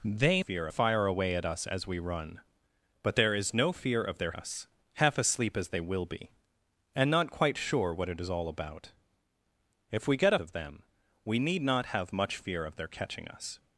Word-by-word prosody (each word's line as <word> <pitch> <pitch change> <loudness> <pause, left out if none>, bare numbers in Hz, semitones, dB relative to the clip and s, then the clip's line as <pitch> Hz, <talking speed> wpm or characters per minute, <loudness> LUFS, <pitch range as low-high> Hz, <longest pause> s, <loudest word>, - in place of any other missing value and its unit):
They 140 - +4
fear 90 - -2
fire 110 +3 +3
away 95 -1 +1
at 85 -1 -1
us 80 +2 -3
as 95 0 -4
we 90 -2 -3
run, 85 -1 -7 0.6
but - - 0
there 110 -3 +6
is 100 +2 0
no 170 +10 +4
fear 125 -9 0
of - - -4
their - - -2
us, - - -7 0.3
half 150 -2 +4
asleep 115 -3 +3
as 90 -2 -3
they 85 - -3
will 90 +1 -3
be, - - -11 0.7
and 135 +1 +5
not 165 -2 +4
quite 145 -3 +2
sure 85 -2 +1
what 90 +2 -3
it 90 -2 -5
is 90 +1 -6
all 85 -2 -2
about. 75 -1 -9 1.0
If 110 +6 -3
we 140 - +5
get 195 +8 +6
a - - +5
of 85 0 -11
them, 75 -4 -9 0.4
we 110 +1 +1
need 165 +8 +1
not 130 -2 +2
have 90 0 -3
much 100 +1 0
fear 85 -4 -4
of 75 - -12
their - - -7
catching - - -8
us." - - -9
95 Hz, 210 wpm, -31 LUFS, 85-125 Hz, 1.0 s, there